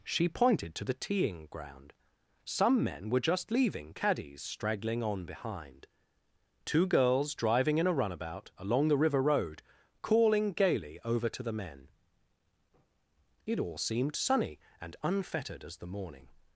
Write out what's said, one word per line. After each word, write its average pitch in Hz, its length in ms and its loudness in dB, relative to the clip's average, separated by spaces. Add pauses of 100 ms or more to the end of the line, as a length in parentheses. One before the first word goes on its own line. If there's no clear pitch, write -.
She - 240 0
pointed 170 480 2
to - 100 -6
the 127 100 -2
teeing 101 520 -2
ground 71 460 -12 (500)
some 226 400 4
men 87 280 -2
were 127 80 4
just 175 320 -2
leaving 180 420 0
caddies 98 480 -2
straggling 110 640 -2
on 101 220 -2
behind, 80 600 -10 (800)
two 175 220 2
girls 139 480 2
driving 131 420 2
in 170 80 2
a 180 80 2
runabout 92 640 -4
along 117 300 2
the 151 100 4
river 139 240 2
road 120 400 0 (400)
calling 214 500 4
gaily 101 540 0
over 117 240 0
to - 140 -8
the 113 100 -2
men. 76 340 -8 (1600)
It 214 140 0
all 85 180 -2
seemed 127 380 0
sunny 147 440 0 (220)
and 170 220 -10
unfettered 160 600 -4
as 80 140 -12
the 87 100 -10
morning. 85 420 -8 (260)